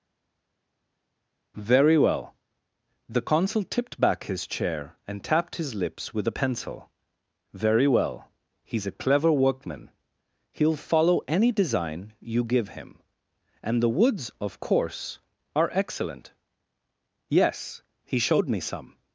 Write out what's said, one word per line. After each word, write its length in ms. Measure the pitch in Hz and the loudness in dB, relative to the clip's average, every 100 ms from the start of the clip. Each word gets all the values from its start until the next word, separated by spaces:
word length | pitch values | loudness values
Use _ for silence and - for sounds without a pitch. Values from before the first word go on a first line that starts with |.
| _ _ _ _ _ _ _ _ _ _ _ _ _ _ _ 110 | _ _ _ _ _ _ _ _ _ _ _ _ _ _ _ -10
"Very 420 | 101 127 151 160 | 2 6 6 6
well." 380 | 110 73 62 _ _ _ _ _ _ _ - | 4 2 -4 _ _ _ _ _ _ _ -4
The 140 | 117 | -4
consul 420 | - 156 190 220 | 2 2 2 -2
tipped 340 | 190 - 240 - | -2 -4 -4 0
back 280 | 113 90 - | 2 2 -4
his 200 | 92 - | -6 -6
chair 500 | - 92 78 73 _ - | -4 -4 -4 -8 _ -10
and 160 | 101 | -10
tapped 320 | - 160 170 - | -2 -2 -2 -8
his 180 | 151 | -6
lips 400 | 110 87 - - | -2 -4 -4 -6
with 140 | 107 101 | -4 -4
a 40 | |
pencil. 600 | - 131 123 - 57 - _ _ _ _ _ _ | -2 -2 -2 -8 -12 -16 _ _ _ _ _ _
"Very 360 | 95 110 113 139 | -2 2 4 4
well. 420 | 117 80 62 - _ _ _ | 2 0 -4 -16 _ _ _
He's 240 | _ 113 98 | _ -4 -4
a 120 | - | -4
clever 340 | 131 143 160 | 0 2 4
workman. 580 | 147 131 131 - 71 113 _ _ _ _ _ _ | 4 2 0 -8 -10 -12 _ _ _ _ _ _
He'll 240 | - 151 151 | 0 0 0
follow 460 | - 160 165 175 - | 0 2 4 2 0
any 240 | 170 240 | 2 2
design 640 | 208 165 110 82 80 107 _ | 2 0 0 -2 -6 -10 _
you 240 | 120 113 | -4 -2
give 320 | 120 123 101 - | 2 0 0 -10
him, 240 | 55 - _ _ _ _ _ _ | -16 -20 _ _ _ _ _ _
and 200 | - 120 | -2 2
the 60 | 117 | 2
woods, 420 | 123 247 202 123 _ | 4 2 2 -10 _
of 200 | 104 - | -6 -6
course, 580 | - 175 82 - - - _ _ _ 147 | 0 0 0 -6 -12 -14 _ _ _ -2
are 140 | 165 | 0
excellent." 600 | 185 196 - 87 67 - _ _ _ _ _ _ _ _ _ _ | -2 -4 -6 -6 -6 -18 _ _ _ _ _ _ _ _ _ _
"Yes. 540 | 151 165 - - - _ _ | 2 2 -2 -14 -16 _ _
He 160 | _ 123 | _ -4
showed 280 | - 202 165 | 2 0 2
me 120 | 104 | -4
some. 400 | - 82 64 _ _ | -4 -10 -10 _ _